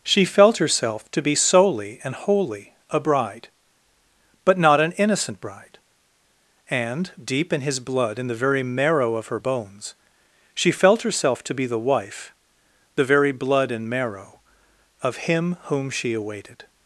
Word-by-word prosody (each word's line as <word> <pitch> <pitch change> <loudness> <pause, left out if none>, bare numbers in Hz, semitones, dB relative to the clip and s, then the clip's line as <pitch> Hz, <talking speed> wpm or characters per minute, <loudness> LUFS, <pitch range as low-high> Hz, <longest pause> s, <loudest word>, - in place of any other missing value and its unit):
She 195 -2 +4
felt 200 +4 +6
herself 120 -9 -1
to 165 - -2
be 150 -1 0
solely 150 - +4
and 135 -1 -7
wholly 185 - -2
a 155 - 0
bride, 150 -2 -2 0.9
but 185 +1 +4
not 155 -3 +6
an 160 +2 +1
innocent 200 - -1
bride; - - -16 0.9
and, 130 +10 -3
deep 145 +7 -3
in 160 - -1
his 135 -1 -3
blood, 125 -3 -3
in 125 0 -6
the 120 - -4
very 135 +3 0
marrow 130 -1 0
of 110 -1 -7
her 115 - -5
bones, 110 -4 -6 0.6
she 175 - +3
felt 195 +6 +4
herself 190 - -1
to - - -5
be 130 -1 -3
the 115 -2 -4
wife, 115 -4 -3 0.6
the 145 - +2
very 140 +1 +4
blood 135 0 0
and 115 -1 -7
marrow, 110 -5 -6 0.6
of - - -3
him 170 +1 -2
whom 135 -3 -4
she 120 -2 -3
awaited. 105 -2 -10
135 Hz, 155 wpm, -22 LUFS, 115-165 Hz, 0.9 s, felt